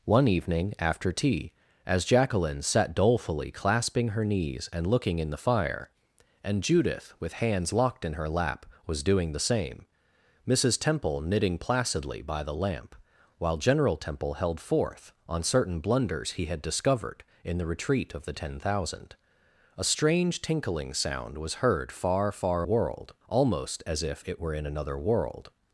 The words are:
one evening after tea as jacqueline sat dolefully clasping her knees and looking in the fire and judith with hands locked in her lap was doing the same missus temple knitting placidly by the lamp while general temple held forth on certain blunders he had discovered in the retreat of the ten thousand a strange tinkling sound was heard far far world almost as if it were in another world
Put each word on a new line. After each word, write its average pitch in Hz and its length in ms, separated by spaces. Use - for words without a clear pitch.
one 123 220
evening 90 520
after 82 320
tea 95 420
as 92 200
jacqueline 87 580
sat - 320
dolefully 90 560
clasping 117 580
her 110 160
knees 87 480
and 85 140
looking 98 320
in 80 100
the 73 80
fire - 540
and 101 200
judith 135 560
with 85 140
hands 98 380
locked 120 320
in 80 100
her 78 140
lap 80 380
was 73 160
doing 90 280
the 73 80
same 90 460
missus 123 320
temple 87 460
knitting 90 380
placidly 76 640
by 76 180
the 73 120
lamp 80 420
while 82 200
general 123 380
temple 71 400
held 85 240
forth - 520
on 85 140
certain 90 360
blunders 101 520
he 90 140
had 78 180
discovered 95 600
in 87 160
the 85 80
retreat 95 480
of 76 100
the 76 80
ten 71 260
thousand - 560
a 95 60
strange 170 580
tinkling 82 520
sound 67 440
was 78 180
heard 85 380
far 98 400
far 87 320
world 90 520
almost 101 580
as 78 160
if 71 260
it 92 120
were 82 140
in 76 120
another 73 320
world 90 520